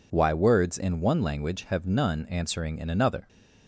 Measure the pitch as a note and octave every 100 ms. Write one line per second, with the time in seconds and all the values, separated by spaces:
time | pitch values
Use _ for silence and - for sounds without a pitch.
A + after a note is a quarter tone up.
0 | _ E2 D#2 D#2+ G#2 A2 F2+ - F#2+ E2+
1 | F#2+ D#3+ F2 D2 D2 F#2 - F#2 F2+ G#2+
2 | A#2+ D#2 - F2 E2 - D#2+ D#2 D#2+ F2
3 | B2+ - - - - _